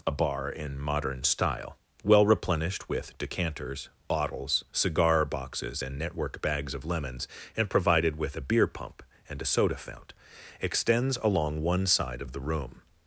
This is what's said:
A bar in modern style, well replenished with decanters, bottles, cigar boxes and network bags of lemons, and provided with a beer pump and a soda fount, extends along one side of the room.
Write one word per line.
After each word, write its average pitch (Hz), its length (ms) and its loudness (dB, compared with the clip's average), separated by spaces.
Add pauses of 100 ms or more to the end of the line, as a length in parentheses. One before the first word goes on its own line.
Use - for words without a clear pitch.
A 78 40 0
bar 69 380 0
in 71 300 -6
modern 71 440 -2
style, 64 540 0 (260)
well 104 220 8
replenished 92 640 2
with - 300 -4
decanters, 73 720 -6 (180)
bottles, 71 640 0
cigar 82 540 4
boxes 65 580 -6
and 67 160 -6
network 78 420 -4
bags 73 340 -2
of 67 100 -8
lemons, 73 420 -4 (300)
and 110 120 -2
provided 82 480 4
with 76 200 -2
a 71 60 -6
beer 110 260 4
pump - 340 -10 (260)
and 69 140 -8
a 67 40 -4
soda 104 300 2
fount, - 380 -14 (460)
extends 120 580 0
along 78 440 2
one 90 240 2
side 62 360 0
of 64 100 -8
the 69 80 -6
room. 69 420 -4 (240)